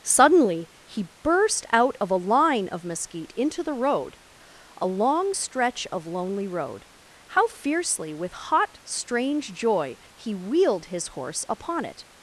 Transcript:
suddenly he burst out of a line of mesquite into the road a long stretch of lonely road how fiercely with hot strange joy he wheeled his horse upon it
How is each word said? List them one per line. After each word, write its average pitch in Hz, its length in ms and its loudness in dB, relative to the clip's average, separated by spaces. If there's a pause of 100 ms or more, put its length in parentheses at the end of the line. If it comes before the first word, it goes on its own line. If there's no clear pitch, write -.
suddenly 254 640 6 (160)
he 196 240 -6 (140)
burst 370 480 2
out 233 300 4
of 196 100 -2
a 190 60 2
line 220 520 2
of 170 140 -8
mesquite 165 520 -8
into 302 280 -2
the 302 100 -4
road 240 440 -2 (640)
a 190 60 0
long 277 460 0
stretch - 600 -2
of 165 160 -6
lonely 185 400 -4
road 160 400 -6 (460)
how 427 140 2
fiercely 277 680 -4
with 175 180 -6
hot - 520 0
strange 262 680 -4
joy 175 440 0 (180)
he 214 200 -8
wheeled 208 520 0
his 175 220 -6
horse 139 400 -8
upon 302 360 -4
it - 220 -14 (160)